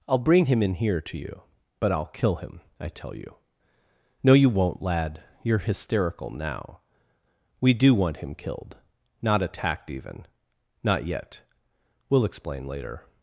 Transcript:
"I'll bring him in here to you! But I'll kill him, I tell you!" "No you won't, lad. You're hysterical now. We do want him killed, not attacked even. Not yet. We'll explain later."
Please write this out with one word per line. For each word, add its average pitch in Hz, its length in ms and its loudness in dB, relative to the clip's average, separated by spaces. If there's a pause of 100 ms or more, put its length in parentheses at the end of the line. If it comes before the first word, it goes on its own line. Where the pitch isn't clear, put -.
"I'll 135 100 2
bring 160 280 6
him 120 180 4
in 92 140 2
here 95 260 0
to - 160 -12
you! - 260 -12 (360)
But 104 120 2
I'll 78 160 -2
kill 95 300 0
him, - 240 -14 (180)
I 78 100 -8
tell - 260 -12
you!" - 200 -14 (880)
"No 131 100 8
you 139 160 8
won't, 95 320 0
lad. 82 420 -4 (200)
You're 113 160 2
hysterical 92 680 -4
now. 62 500 -8 (840)
We 127 120 6
do 127 200 6
want 92 240 0
him 73 180 -10
killed, - 420 -12 (440)
not 107 200 2
attacked 85 480 -4
even. 62 360 -12 (580)
Not 92 220 0
yet. - 360 -8 (680)
We'll 131 160 4
explain 69 420 -8
later." 67 420 -10 (140)